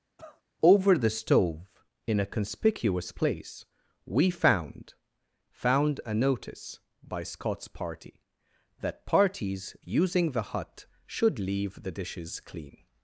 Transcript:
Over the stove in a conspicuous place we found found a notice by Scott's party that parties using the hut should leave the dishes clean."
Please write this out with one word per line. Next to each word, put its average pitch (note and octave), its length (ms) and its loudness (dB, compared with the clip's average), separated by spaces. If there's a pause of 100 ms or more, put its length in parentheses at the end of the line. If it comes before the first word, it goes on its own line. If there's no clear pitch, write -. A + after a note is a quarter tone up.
(640)
Over F#3 360 6
the A#2 120 2
stove F2+ 760 0 (200)
in G#2+ 140 2
a G2 60 2
conspicuous G#2 880 0
place - 500 -4 (420)
we D3+ 240 2
found G2 640 0 (560)
found C#3 540 0
a A2 100 -6
notice - 680 -2 (220)
by F2 220 -6
Scott's - 460 -6
party - 500 -10 (640)
that - 240 -6
parties G#2+ 760 0
using E3+ 480 0
the A#2 200 -4
hut - 340 -8 (200)
should E3+ 340 0
leave G2 440 -2
the F#2+ 80 -4
dishes E2+ 500 -8
clean." D2 420 -12 (200)